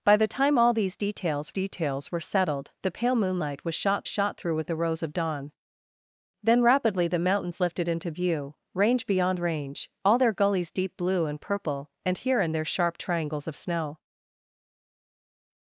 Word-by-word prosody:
By 205 Hz, 0 st, +7 dB
the 220 Hz, 0 st, +3 dB
time 275 Hz, +5 st, +2 dB
all 240 Hz, 0 st, +6 dB
these 200 Hz, -4 st, 0 dB
details 170 Hz, -8 st, -2 dB
details 165 Hz, -8 st, -3 dB
were 170 Hz, -, -1 dB
settled 155 Hz, -5 st, 0 dB
the 190 Hz, -, -1 dB
pale 245 Hz, +7 st, 0 dB
moonlight 180 Hz, -, -1 dB
was 165 Hz, -2 st, -1 dB
shot 200 Hz, 0 st, +1 dB
shot 205 Hz, 0 st, 0 dB
through 165 Hz, -2 st, -2 dB
with 160 Hz, -, -2 dB
the 170 Hz, -, -2 dB
rose 165 Hz, 0 st, -1 dB
of 150 Hz, -, -5 dB
dawn. 155 Hz, -4 st, -3 dB, 0.9 s
Then, 230 Hz, +3 st, +5 dB
rapidly, 230 Hz, -8 st, +4 dB
the 170 Hz, 0 st, 0 dB
mountains 180 Hz, 0 st, 0 dB
lifted 175 Hz, -1 st, 0 dB
into 170 Hz, +1 st, -2 dB
view, 155 Hz, -4 st, -2 dB, 0.2 s
range 230 Hz, +6 st, +3 dB
beyond 185 Hz, -3 st, +1 dB
range, 155 Hz, -5 st, -3 dB
all 205 Hz, +4 st, +6 dB
their 245 Hz, -3 st, +4 dB
gullies 195 Hz, -3 st, +1 dB
deep 185 Hz, -1 st, -3 dB
blue 180 Hz, -2 st, +1 dB
and 150 Hz, 0 st, -5 dB
purple, 150 Hz, -8 st, -4 dB, 0.2 s
and 185 Hz, 0 st, +2 dB
here 260 Hz, -3 st, +1 dB
and 160 Hz, -3 st, 0 dB
there 155 Hz, 0 st, 0 dB
sharp 170 Hz, +1 st, 0 dB
triangles 155 Hz, -4 st, -3 dB
of 160 Hz, -, -5 dB
snow. 160 Hz, -3 st, -2 dB
175 Hz, 175 wpm, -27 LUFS, 160-200 Hz, 0.9 s, By